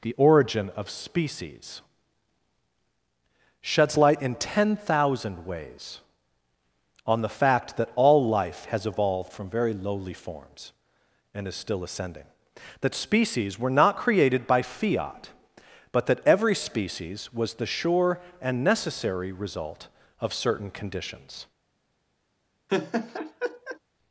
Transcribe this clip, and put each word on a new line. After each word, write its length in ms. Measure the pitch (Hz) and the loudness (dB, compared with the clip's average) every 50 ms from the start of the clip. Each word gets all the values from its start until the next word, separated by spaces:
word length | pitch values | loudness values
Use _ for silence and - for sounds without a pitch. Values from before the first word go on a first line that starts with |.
"The 120 | - 113 117 | -6 -6 2
Origin 580 | - 139 151 156 151 135 - - 110 98 95 | 6 8 8 8 8 6 4 0 -2 -2 -4
of 180 | - 107 101 - | -6 -10 -10 -10
Species" 920 | - - - - _ 175 160 139 - - 90 76 65 55 - - - - _ _ _ _ _ _ _ _ _ _ _ _ _ _ _ _ _ _ _ _ _ _ _ _ _ _ _ _ _ _ _ _ _ _ _ _ | -12 -14 -14 -4 _ -2 -2 -2 -6 -10 -12 -14 -14 -18 -18 -18 -18 -18 _ _ _ _ _ _ _ _ _ _ _ _ _ _ _ _ _ _ _ _ _ _ _ _ _ _ _ _ _ _ _ _ _ _ _ _
sheds 360 | - - - 165 151 143 - | -8 0 4 4 4 4 6
light 240 | 151 147 143 156 151 | 6 8 8 6 4
in 140 | 143 127 120 | 0 -4 -4
ten 400 | - - - - 208 208 214 214 | -4 -6 -2 0 2 2 2 0
thousand 720 | - - - 160 147 147 143 135 117 - 104 92 87 82 | -2 -2 0 2 2 2 2 0 -2 -4 -6 -8 -8 -8
ways 540 | 92 90 82 76 65 - - - - - - _ _ _ _ _ _ _ _ _ _ _ _ _ _ _ _ _ _ _ _ _ | -8 -8 -8 -8 -12 -16 -16 -16 -16 -16 -18 _ _ _ _ _ _ _ _ _ _ _ _ _ _ _ _ _ _ _ _ _
on 160 | - 113 113 | 0 0 0
the 80 | 110 104 | 0 -4
fact 480 | - - 143 135 127 120 - - - | -2 2 4 4 4 2 0 -4 -4
that 140 | - 113 - - | -4 -4 -2 2
all 320 | 123 127 143 151 147 131 | 6 6 8 8 8 6
life 380 | 113 110 101 92 87 85 - - | 4 2 0 0 -2 -6 -12 -8
has 220 | - - 107 98 | -4 -4 -2 -2
evolved 440 | 107 92 107 104 98 92 92 90 - | -2 0 0 0 0 0 -2 -6 -8
from 180 | - - 101 92 | -12 -12 -10 -6
very 240 | 107 117 120 117 110 | -2 -2 0 0 -2
lowly 400 | 98 95 101 101 101 95 92 85 | -4 -4 -4 -6 -4 -6 -10 -12
forms 580 | - - 92 82 73 69 69 - - - - _ _ _ _ _ _ _ _ _ _ _ _ _ | -10 -12 -12 -12 -12 -16 -20 -20 -20 -20 -20 _ _ _ _ _ _ _ _ _ _ _ _ _
and 140 | 104 101 | -10 -8
is 80 | 95 87 | -8 -10
still 280 | - - - 107 92 90 | -10 -6 -4 -4 -4 -4
ascending: 420 | 87 - - 92 90 82 76 - - _ _ _ _ _ - - - - - | -8 -8 -8 -8 -8 -10 -14 -20 -20 _ _ _ _ _ -20 -20 -20 -10 -4
that 140 | - 135 - | -4 -2 -2
species 640 | - - - 208 226 226 208 - 127 101 98 95 98 | -4 -2 2 2 2 2 2 0 -2 -4 -4 -4 -4
were 100 | 123 131 | -4 0
not 280 | 131 143 160 202 202 | 4 6 6 6 4
created 500 | - - 247 220 190 147 131 127 127 117 | 2 0 2 4 4 4 4 4 0 2
by 160 | - 127 127 120 | 2 2 2 2
fiat, 640 | - - - - 214 143 90 73 71 - - - - - _ _ _ _ - _ - - - _ _ | -2 -6 -4 -2 -2 -2 -2 -4 -6 -10 -16 -20 -20 -20 _ _ _ _ -20 _ -20 -20 -20 _ _
but 160 | - 123 117 | -2 0 2
that 180 | - 127 - - | 2 0 4 6
every 300 | - 175 202 220 220 202 | 4 4 6 4 0 0
species 760 | - - - - 113 98 87 - - 85 80 98 104 - - | 0 -4 -6 -4 -4 -4 -4 -6 -10 -10 -10 -10 -12 -14 -10
was 240 | - 117 117 110 - | -4 -4 -4 -4 -2
the 120 | - 120 | -6 -6
sure 520 | - - - - 170 175 180 180 180 175 175 - - - - | -6 -4 -2 0 0 2 2 2 0 0 -4 -8 -20 -18 -8
and 220 | - 127 127 123 131 | -4 -4 -2 2 2
necessary 680 | 180 226 - - 151 143 - - 107 92 90 92 95 | 2 2 2 -2 -8 -8 -4 -4 -4 -4 -4 -6 -8
result 580 | 95 90 104 92 - 90 80 78 85 - - - _ _ _ _ _ _ | -8 -8 -10 -8 -6 -8 -8 -8 -10 -14 -18 -20 _ _ _ _ _ _
of 140 | 120 110 - | -6 -6 -4
certain 380 | - - 123 110 - 104 98 | -2 0 0 0 0 -4 -12
conditions. 720 | - - 107 98 92 90 - - - - 69 - - - - _ _ _ _ _ _ _ _ _ _ _ _ _ _ _ _ _ _ _ _ _ _ _ _ _ 196 175 160 - - 233 - - - - 311 311 _ _ 494 480 - - _ - - - _ _ _ _ _ _ | -10 -10 -10 -8 -8 -8 -8 -10 -14 -16 -18 -18 -18 -18 -18 _ _ _ _ _ _ _ _ _ _ _ _ _ _ _ _ _ _ _ _ _ _ _ _ _ -2 -2 -2 -2 -4 -6 -6 -6 -12 -12 -12 -12 _ _ -6 -6 -6 -10 _ -16 -16 -16 _ _ _ _ _ _